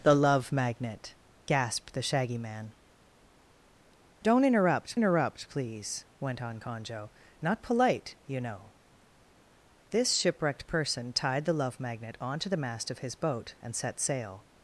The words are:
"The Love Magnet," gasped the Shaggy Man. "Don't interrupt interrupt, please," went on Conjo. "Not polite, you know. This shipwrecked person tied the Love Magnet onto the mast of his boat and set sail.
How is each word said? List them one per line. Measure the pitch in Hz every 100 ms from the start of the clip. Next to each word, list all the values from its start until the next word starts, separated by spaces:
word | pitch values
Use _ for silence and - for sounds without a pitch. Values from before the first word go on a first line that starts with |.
"The | 151
Love | 143 143 139 123
Magnet," | 139 123 117 120 101 - - _ _
gasped | - 143 123 - -
the | 135
Shaggy | - 139 123 120
Man. | 113 107 110 - _ _ _ _ _ _ _ _ _ _ _ _ _ _
"Don't | 220 247
interrupt | 277 233 180 131 -
interrupt, | - 214 170 123 - -
please," | 143 120 110 101 - - _
went | 135 120
on | 120 113
Conjo. | 127 113 107 113 104 - - _
"Not | 160 220
polite, | - 233 247 131 - - -
you | 131
know. | 123 98 104 _ _ _ _ _ _ _ _ _ _ _ _
This | 214 254 -
shipwrecked | 180 - 151 135 -
person | 165 147 - 120
tied | - 139 131 156
the |
Love | 160 127 -
Magnet | 123 113 113 -
onto | 127 151 190
the | 180
mast | 131 113 -
of | 131
his | 131
boat | - 160 120 - -
and | 117 -
set | 123 -
sail. | - 135 107 95 - _